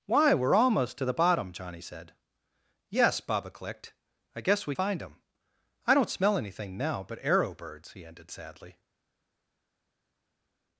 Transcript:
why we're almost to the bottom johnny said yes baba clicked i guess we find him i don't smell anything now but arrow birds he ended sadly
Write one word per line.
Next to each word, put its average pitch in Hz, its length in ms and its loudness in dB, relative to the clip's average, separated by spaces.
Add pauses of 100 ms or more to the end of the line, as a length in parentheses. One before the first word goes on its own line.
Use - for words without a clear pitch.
why 269 260 6
we're 135 220 4
almost 202 440 4
to 135 60 -2
the 123 100 0
bottom 151 380 2
johnny 85 300 -10
said 87 320 -14 (760)
yes 226 320 2
baba 101 300 -2
clicked - 420 -10 (420)
i 120 60 -8
guess 185 260 0
we 143 80 -2
find 185 280 -2
him 85 220 -14 (640)
i 254 80 6
don't 277 160 4
smell 202 260 2
anything 101 400 -6
now 123 260 -2
but 110 220 -10
arrow 139 300 2
birds 78 400 -14
he 92 100 -12
ended 80 260 -16
sadly 82 460 -14 (2000)